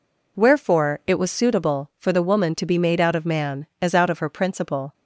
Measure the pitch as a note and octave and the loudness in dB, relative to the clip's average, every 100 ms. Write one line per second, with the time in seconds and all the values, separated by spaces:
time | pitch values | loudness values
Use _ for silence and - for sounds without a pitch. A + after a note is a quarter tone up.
0 | _ _ _ - A#3 C#4+ - E3 D3 D3 | _ _ _ 2 4 4 2 2 2 -2
1 | - E3+ F#3 - A#3+ G#3 D#3+ C#3 C#3+ _ | -2 -2 -2 0 0 2 0 -2 -6 _
2 | F#3+ F3+ F3 G#3 E3+ D#3+ F3 F3 F3 E3+ | 0 0 2 0 0 -2 -2 0 2 2
3 | E3+ E3 D#3+ D#3+ C#3+ C#3 D3+ _ F3+ F3+ | 0 0 -2 -4 -4 -8 -12 _ 0 2
4 | F3 D#3+ D3+ - F#3+ - E3+ C#3 C#3 _ | 0 -2 -6 -4 -4 -4 -6 -6 -8 _